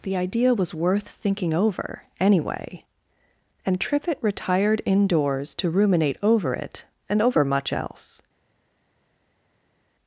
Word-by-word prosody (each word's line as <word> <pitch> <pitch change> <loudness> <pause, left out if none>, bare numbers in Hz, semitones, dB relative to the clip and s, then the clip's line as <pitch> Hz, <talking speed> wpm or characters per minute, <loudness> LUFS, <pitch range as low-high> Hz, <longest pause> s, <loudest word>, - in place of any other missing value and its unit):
The 195 -2 -3
idea 230 +8 +2
was 185 -5 -1
worth 185 +5 0
thinking 195 -6 -2
over, 195 +3 -1 0.2
anyway, 190 -3 0 0.8
and 185 -1 0
Triffitt 290 - -1
retired 205 0 +1
indoors 155 -8 +1
to 180 - -1
ruminate 175 -6 +2
over 220 0 +3
it - - -9 0.2
and 210 +1 +1
over 225 - +4
much 140 0 -1
else. - - -6
195 Hz, 115 wpm, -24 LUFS, 170-210 Hz, 0.8 s, over